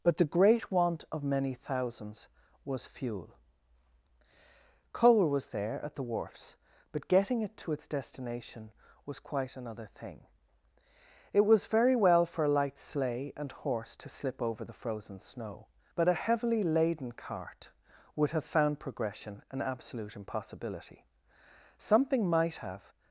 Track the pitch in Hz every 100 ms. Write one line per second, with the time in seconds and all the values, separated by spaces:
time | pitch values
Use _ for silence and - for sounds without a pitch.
0 | 175 160 151 170 202 233 - 185 175 165
1 | - 151 143 139 135 127 - 131 127 -
2 | 104 107 - _ _ _ 143 131 - -
3 | 123 101 87 - _ _ _ _ _ _
4 | _ _ _ _ - _ _ _ _ -
5 | 240 226 165 143 - 110 104 135 - -
6 | 123 110 82 - - - _ _ _ 147
7 | - 185 196 240 214 - - 151 - 143
8 | - - 123 120 - 117 110 _ - _
9 | - 135 - 143 131 135 123 110 107 -
10 | 107 71 - _ _ _ _ _ _ _
11 | - - _ 202 208 220 - 220 247 254
12 | 196 170 170 - 147 143 143 - - 147
13 | 131 120 139 - 143 - 143 117 110 -
14 | 127 - 135 - 117 110 110 - 117 107
15 | - 95 - - 110 101 - _ _ -
16 | 165 175 - 233 233 226 180 160 165 170
17 | 123 - - 98 87 - - _ _ -
18 | - - 151 160 - 160 151 147 - -
19 | 107 - 110 101 _ 135 120 123 - 120
20 | 104 104 98 110 - 98 117 90 - -
21 | _ _ _ _ - - - _ - 220
22 | 277 254 190 165 165 - 104 95 - _
23 | _